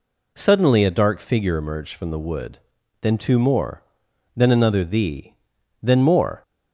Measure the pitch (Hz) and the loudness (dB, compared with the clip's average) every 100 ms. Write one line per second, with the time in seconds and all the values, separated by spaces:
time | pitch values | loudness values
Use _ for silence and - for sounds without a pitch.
0 | _ _ _ - - 196 170 113 101 87 | _ _ _ -4 0 4 4 4 2 2
1 | 104 98 - 117 95 80 76 78 73 - | 0 -2 -4 -2 0 -4 -4 -8 -10 -10
2 | 85 78 78 76 58 - _ _ _ _ | -8 -6 -6 -8 -10 -16 _ _ _ _
3 | 113 110 - 123 123 123 64 - _ _ | -4 -2 0 0 2 -2 -4 -10 _ _
4 | _ _ _ - 123 120 113 101 85 110 | _ _ _ 0 2 4 2 0 -2 -2
5 | 95 71 - _ _ _ _ _ 113 127 | -4 -6 -16 _ _ _ _ _ 0 2
6 | 135 175 64 - _ _ _ | 4 2 -2 -8 _ _ _